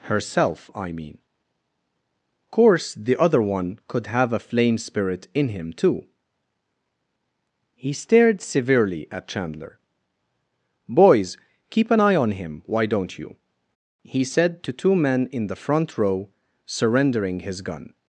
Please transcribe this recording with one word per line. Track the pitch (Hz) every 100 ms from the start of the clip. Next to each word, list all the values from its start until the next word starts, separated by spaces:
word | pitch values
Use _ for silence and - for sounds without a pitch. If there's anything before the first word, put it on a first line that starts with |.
Herself, | - 107 - - 135 80 -
I | - 92
mean. | 82 76 - _ _ _ _ _ _ _ _ _ _ _ _ _
Course, | - 233 165 -
the | - 107 127
other | 170 147
one | 101 98 90 107 -
could | - 110
have | 120 127
a | 110
flame | - 117 120 113
spirit | - 107 95 90 -
in | 143 135
him | 101 82
too." | - 185 - - _ _ _ _ _ _ _ _ _ _ _ _ _ _ _ _
He | _ 135
stared | 143 - 226 233 202
severely | - 143 123 131 101 85 -
at | 92 -
Chandler. | 120 87 76 78 _ _ _ _ _ _ _ _ _ _ _ -
"Boys, | 123 196 123 90 - _ _ _
keep | 226 220
an | 226
eye | 208 180
on | 113
him, | 98 85 78 -
why | 110 110
don't | 107 92 -
you?" | 76 - _ _ _ _ _ _
he | - 131
said | 131 - 170 170
to | -
two | 123 190 190
men | 143 127 123
in | 127 104
the | 95
front | - 151 165 -
row, | 101 95 101 _ _ _ -
surrendering | - 117 123 139 117 95 92
his | 98 92
gun. | 95 78 64 _ _